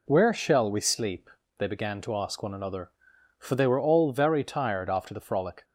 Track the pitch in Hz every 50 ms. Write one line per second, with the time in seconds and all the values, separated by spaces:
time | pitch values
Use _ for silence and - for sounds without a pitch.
0 | _ - 139 160 214 240 202 - - - 156 131 110 208 202 208 - - - -
1 | 117 101 90 85 _ - - _ _ _ _ _ 101 98 107 98 113 104 101 101
2 | - 117 110 101 98 92 - - - 101 98 98 98 95 92 92 87 - _ _
3 | _ _ _ _ _ _ _ _ - - 135 127 139 123 123 139 127 156 160 165
4 | 165 147 123 135 143 156 160 147 127 - - 147 135 117 101 95 92 92 95 95
5 | - - 104 101 - - 113 98 92 90 - - _ _